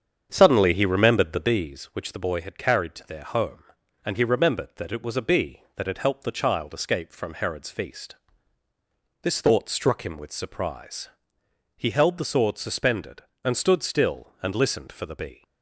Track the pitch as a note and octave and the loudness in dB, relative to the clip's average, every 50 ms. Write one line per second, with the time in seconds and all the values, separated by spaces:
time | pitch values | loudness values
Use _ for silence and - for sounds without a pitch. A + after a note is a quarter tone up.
0 | _ _ _ _ _ _ - - G3 F3 C3+ A2 G2 F2+ F2 F#2 G#2 F#2 F#2 F#2+ | _ _ _ _ _ _ 6 6 8 8 10 8 6 6 6 4 2 2 4 4
1 | G#2+ A2+ A#2 G2 F#2 E2 D#2+ G#2 E2 A#2+ A#2 G#2 E2 C#2+ C#2 C2+ - - _ G2+ | 6 6 6 4 2 0 0 -2 0 2 0 0 -2 -4 -10 -14 -18 -10 _ -10
2 | - - - G2 F#2 F#2 F2+ E2+ D#2+ E2 - - - C3 B2 G#2 F2 D#2+ _ - | -10 -10 -10 -6 -4 -4 -4 -4 -6 -10 -14 -4 0 2 2 2 0 -4 _ -16
3 | - - D#2+ D#2 C#2+ - - A#2 G#2 D2+ - - _ _ _ _ _ _ _ _ | -14 -14 -14 -12 -12 -4 -2 -2 -2 -2 -4 -16 _ _ _ _ _ _ _ _
4 | _ G#2+ G2 G#2+ A#2+ A2+ B2 B2 E3 E3+ A#2+ F2 C#2 - _ - G#2 - G#2+ A2+ | _ -6 -2 -2 0 0 2 2 2 2 2 -2 -6 -10 _ -10 -8 -6 -6 -6
5 | - A#2+ A2+ B2+ A2+ - F3+ D#3+ F2 C#2 - - _ _ _ - F#2+ F#2 F#2 - | -6 -4 -4 -4 0 0 0 0 0 -4 -8 -20 _ _ _ -6 -6 -6 -6 0
6 | - C#3 C#3 _ - B2 - - - B2+ G2+ E2 D2+ D2 - - - - A#2 F#2 | 0 -2 -2 _ -6 -6 -4 -2 0 0 0 0 -4 -8 -10 -12 -4 -2 -2 -2
7 | E2 _ - - - E2+ D#2+ - G#2 F2+ D#2+ D2+ - - - - G2 - - - | -2 _ -10 -10 -10 -10 -6 -4 -4 -4 -4 -6 -12 -10 -8 -8 -8 -8 -10 -18
8 | - - - _ _ _ _ _ _ _ _ _ _ _ _ _ _ _ _ _ | -18 -18 -20 _ _ _ _ _ _ _ _ _ _ _ _ _ _ _ _ _
9 | _ _ _ _ - - - - - - A2+ G#2 - - - - - C#3 A#2+ - | _ _ _ _ -4 -4 -4 2 4 4 4 4 2 -4 -8 0 0 0 0 0
10 | - G2 D#2+ D2+ D2+ - - - F#2 - - - F#2+ E2 C#2 A#1 - - - - | -6 -10 -10 -10 -12 -12 -10 -10 -10 -10 -6 -6 -6 -6 -6 -8 -16 -16 -14 -14
11 | - - _ _ _ _ _ _ _ _ _ _ _ _ _ _ - A2+ F#2+ C#3 | -14 -16 _ _ _ _ _ _ _ _ _ _ _ _ _ _ -4 -2 4 4
12 | D3+ F3 F3+ F3 D3+ - - C3+ A2+ G#2 - - - - - - - C3 A#2 G2 | 4 4 4 -2 -8 0 2 2 2 2 0 -4 -8 -8 -6 0 0 0 0 0
13 | D#2 B1+ - - _ _ _ _ _ B2+ B2 - - - F#3 E3 - - - D3+ | -6 -12 -18 -20 _ _ _ _ _ -2 -2 2 4 2 2 2 0 -4 0 2
14 | B2+ F2+ C#2+ B1+ A#1+ - _ _ - F#2+ F#2 A2 C3+ - - - C2+ C2 - - | 2 2 0 -4 -14 -20 _ _ -6 -4 0 0 0 0 0 -8 -10 -14 -12 -12
15 | - D#2 D#2+ - E2+ C#2 B1 _ _ _ _ _ | -10 -10 -8 -10 -10 -10 -10 _ _ _ _ _